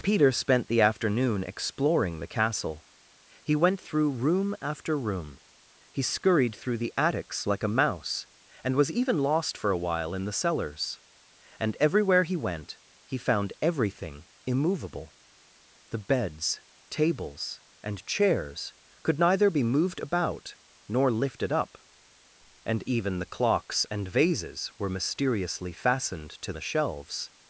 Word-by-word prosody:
Peter 190 -10 +6
spent 130 -1 +2
the 115 0 +3
afternoon 110 0 +3
exploring 95 - 0
the - - -7
castle. 105 -9 -1 0.6
He 150 - +2
went 180 +5 +4
through 150 -1 +1
room 180 - +1
after 150 +1 -2
room; 90 - -5 0.5
he 135 - -2
scurried 130 - +3
through 120 -2 -3
the 115 0 -4
attics - - 0
like 100 -1 0
a 105 0 0
mouse, 115 - +1 0.4
and 130 0 0
was 145 -1 +4
even 250 - +1
lost 150 +3 +1
for 105 - 0
a 95 - +1
while 85 -1 -2
in 95 0 -4
the 105 0 -2
cellars. 80 - -1 0.6
And 110 -1 -1
everywhere 185 +4 +5
he 180 +2 -2
went, 85 - -5 0.3
he 130 - -4
found 105 -5 +1
everything 100 - -1 0.2
immovable. 150 +9 -2 0.7
The 115 - -4
beds, 100 - 0 0.3
tables, 150 - -2 0.2
and 100 -2 -7
chairs 175 - +1 0.3
could 160 -1 0
neither 190 +4 +6
be 150 -8 +1
moved 150 +10 +1
about 175 +3 -2 0.3
nor 130 +4 +3
lifted 125 +2 -2
up, - - 0 0.9
and 110 -1 -1
even 100 -7 -1
the 90 - -6
clocks - - +2
and 105 -2 -4
vases 90 - +1
were 100 - -3
mysteriously 95 -3 -1
fastened 125 - 0
to - - -5
the - - -7
shelves. 70 - -2
125 Hz, 140 wpm, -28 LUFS, 95-150 Hz, 0.9 s, Peter